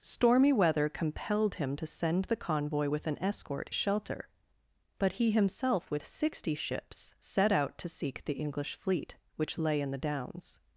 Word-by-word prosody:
Stormy 255 +4 +6
weather 160 - +4
compelled 210 +7 -1
him 140 -4 -2
to 160 +2 -5
send 170 +4 0
the 230 - +1
convoy 150 -7 -1
with 150 +2 -2
an 155 +1 -2
escort 190 -7 -2
shelter, 205 +1 -1 0.7
but 195 -1 +2
he 230 -2 +2
himself 215 0 +2
with 150 -1 -3
sixty 305 - -1
ships 150 - -4
set 200 +2 +2
out 145 -8 +2
to 175 - -4
seek 145 -5 -4
the 145 - -2
English 145 0 -4
fleet, 190 -3 -2 0.2
which 155 -1 -2
lay 155 -2 +1
in 140 - -2
the 135 - -3
Downs. 145 -2 -5
160 Hz, 165 wpm, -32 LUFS, 150-205 Hz, 0.7 s, Stormy